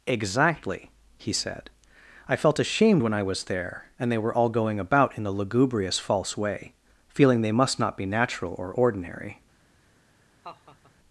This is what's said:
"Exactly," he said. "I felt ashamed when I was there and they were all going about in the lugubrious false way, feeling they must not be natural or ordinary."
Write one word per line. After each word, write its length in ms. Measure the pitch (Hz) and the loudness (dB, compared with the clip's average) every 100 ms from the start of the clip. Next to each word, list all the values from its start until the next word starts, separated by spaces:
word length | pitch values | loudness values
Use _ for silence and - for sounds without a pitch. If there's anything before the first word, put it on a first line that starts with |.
| - | -2
"Exactly," 840 | 120 104 107 160 151 - 87 - _ _ _ | -4 -2 0 0 0 -8 -10 -12 _ _ _
he 160 | - | -6
said. 360 | 95 - - - _ _ - - - - | -6 -6 -10 -16 _ _ -20 -20 -20 -4
"I 80 | |
felt 240 | 131 156 147 | 2 2 2
ashamed 440 | 123 - 220 185 | -2 4 6 6
when 120 | 113 | 4
I 100 | 104 | 0
was 220 | 98 90 | -2 -4
there 400 | - 92 90 - - _ | -4 -6 -6 -12 -18 _
and 120 | 123 | -2
they 60 | 113 | 0
were 160 | 110 | 0
all 160 | 120 117 | 2 2
going 300 | 113 110 104 | 2 -2 -2
about 380 | 92 143 127 - | 2 2 2 0
in 60 | |
the 80 | 104 | -4
lugubrious 680 | 98 98 117 135 120 92 - | -4 0 2 2 2 -2 -4
false 380 | - 101 - - | 0 0 0 -4
way, 360 | 104 95 - _ _ _ _ | -4 -4 -10 _ _ _ _
feeling 320 | - 139 117 | 4 4 6
they 100 | 110 | 2
must 280 | 113 131 - | 2 0 0
not 180 | 110 - | -4 -4
be 80 | |
natural 500 | 95 107 123 - 87 95 | -4 0 -2 -2 -8 -8
or 140 | 92 | -6
ordinary." 720 | 123 123 101 85 - 101 - _ _ _ _ _ _ _ _ _ _ 175 - - 139 _ _ _ | 0 0 0 -10 -12 -14 -16 _ _ _ _ _ _ _ _ _ _ -20 -20 -20 -20 _ _ _